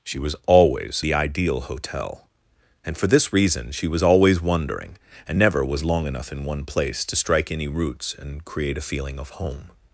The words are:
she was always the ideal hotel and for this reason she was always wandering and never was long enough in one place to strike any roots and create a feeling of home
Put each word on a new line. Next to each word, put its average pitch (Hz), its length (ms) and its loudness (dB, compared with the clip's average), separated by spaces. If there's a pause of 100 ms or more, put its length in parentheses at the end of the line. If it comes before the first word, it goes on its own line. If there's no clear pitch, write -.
she - 160 -10
was 73 160 -4 (100)
always 78 580 4
the 78 120 -2
ideal 73 480 -2
hotel - 640 -10 (580)
and 78 120 -6
for 98 100 0
this 131 260 4
reason 85 380 2
she - 160 -4
was 80 160 0
always 92 380 6
wandering 78 560 -2 (300)
and 85 120 0
never 90 260 4
was 73 220 -2
long 82 220 0
enough 65 260 -8
in 71 120 -8
one 71 200 -6
place - 400 -4
to - 120 -6
strike 80 340 0
any 78 160 -4
roots 73 500 -4
and 71 280 -12
create 71 320 -4
a 76 120 -8
feeling 69 300 -6
of 69 120 -12
home - 400 -10 (220)